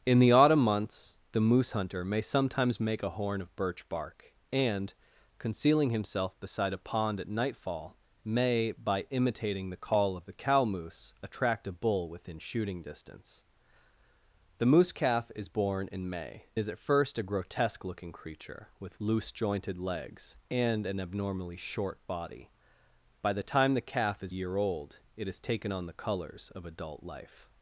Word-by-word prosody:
In 125 -1 +6
the 125 0 +10
autumn 145 +3 +10
months 105 -5 -1
the 110 - +2
moose 120 +3 +5
hunter 95 -3 -3
may 105 +4 -1
sometimes 130 -2 +2
make 110 -1 -1
a - - -1
horn 100 -1 -3
of 90 0 -11
birch 90 -2 -4
bark - - -8 0.2
and, 115 -7 0 0.4
concealing 145 +4 +3
himself 100 -4 -2
beside 95 +1 -2
a 95 - -6
pond 110 +1 -1
at 95 - -7
nightfall, 115 +6 -4 0.3
may 115 0 +2
by 100 -2 -2
imitating 110 -7 -1
the 90 - -9
call 100 -3 +2
of 90 - -15
the - - -14
cow 135 -1 +4
moose 90 -6 -6
attract 115 -5 -1
a - - -4
bull 95 -2 0
within 85 -1 -13
shooting 100 -3 -4
distance. - - -15 1.1
The 115 - 0
moose 170 +8 +8
calf 120 -1 +1
is 105 -2 -8
born 100 -3 -1
in 95 -1 -6
May 85 -3 -8
is 110 -1 -1
at - - -7
first 140 -3 +3
a 100 -4 -4
grotesque 100 -2 -1
looking 90 -2 -9
creature 80 -1 -13
with - - -12
loose 110 0 0
jointed 100 -4 -2
legs 90 -8 -7 0.2
and 115 -4 +1
an 95 0 -3
abnormally 95 -1 -5
short 90 - -5
body. 85 -1 -8 0.7
By 105 - +2
the 100 0 -3
time 135 +3 +4
the 125 - +1
calf 105 -1 -1
is 95 -1 -8
year 95 0 -4
old 100 -8 -2 0.2
it 105 -2 -7
has 95 - -7
taken 115 -4 -3
on 90 -2 -4
the 85 - -12
colors - - -6
of 95 -2 -12
adult 80 -2 -11
life. - - -14
100 Hz, 170 wpm, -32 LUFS, 95-115 Hz, 1.1 s, the